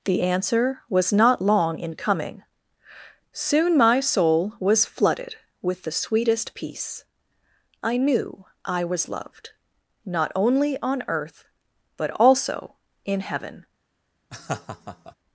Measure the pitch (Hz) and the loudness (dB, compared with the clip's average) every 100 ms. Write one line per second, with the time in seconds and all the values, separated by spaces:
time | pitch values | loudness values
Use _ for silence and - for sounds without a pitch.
0 | - 180 180 185 - 226 254 269 _ 185 | 0 0 0 -2 0 0 0 -4 _ 0
1 | 180 202 233 247 196 208 165 160 - 160 | 2 4 4 4 2 2 2 -4 -8 -6
2 | - 180 - - _ _ _ _ - - | -2 -2 -4 -12 _ _ _ _ -20 -20
3 | - _ _ - - 294 349 320 226 254 | -20 _ _ -10 0 2 4 4 6 4
4 | 262 214 165 160 196 - 185 214 - - | 0 2 4 4 0 -2 0 2 0 2
5 | 185 - - - _ _ 180 180 160 - | 2 2 -8 -14 _ _ -4 -4 -6 -6
6 | - 226 233 226 - - 147 - - - | -2 0 2 -2 -4 -10 -10 -10 -12 -12
7 | _ _ _ _ _ _ _ _ 220 247 | _ _ _ _ _ _ _ _ -2 0
8 | 277 240 - - - _ - 180 175 175 | 2 0 -2 -10 -20 _ -6 -4 -2 -2
9 | - 98 - - - _ _ _ _ _ | -4 -8 -10 -18 -20 _ _ _ _ _
10 | - 175 156 190 220 262 294 285 254 269 | -6 -2 -2 0 2 2 0 -2 -4 -4
11 | - 165 151 - _ _ _ _ _ - | -4 -6 -6 -16 _ _ _ _ _ -6
12 | 156 - 247 262 - - - _ _ _ | -6 4 6 6 0 -6 -10 _ _ _
13 | - 196 196 156 - 175 - _ _ _ | -4 -4 -4 -6 -8 -14 -20 _ _ _
14 | _ _ _ - - 113 - 107 - - | _ _ _ -20 -8 -8 -8 -14 -14 -18
15 | - _ _ | -20 _ _